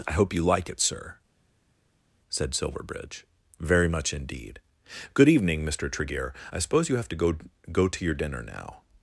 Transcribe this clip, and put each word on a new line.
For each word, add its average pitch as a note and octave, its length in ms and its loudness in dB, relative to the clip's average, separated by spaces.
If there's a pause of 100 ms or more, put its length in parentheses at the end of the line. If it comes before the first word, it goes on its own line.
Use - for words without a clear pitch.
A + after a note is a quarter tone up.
"I D#2 60 -2
hope F2+ 200 4
you E2+ 100 0
like F2 280 2
it, - 100 -12
sir," - 380 -4 (1120)
said C#2 240 -4
Silverbridge. - 720 -8 (340)
"Very F2 300 4
much D#2+ 240 -2
indeed. C2 460 -10 (540)
Good C#3 140 10
evening, F2 380 4
Mister D2 240 -4
Tregear. C2+ 440 -6 (180)
I F2+ 80 -6
suppose D#3+ 280 2
you C3 100 0
have A#2 120 -6
to - 60 -6
go E2 220 2 (340)
go F#2 160 4
to F#2 180 -4
your D#2+ 80 0
dinner C#2+ 300 -6
now." G1+ 400 -14 (180)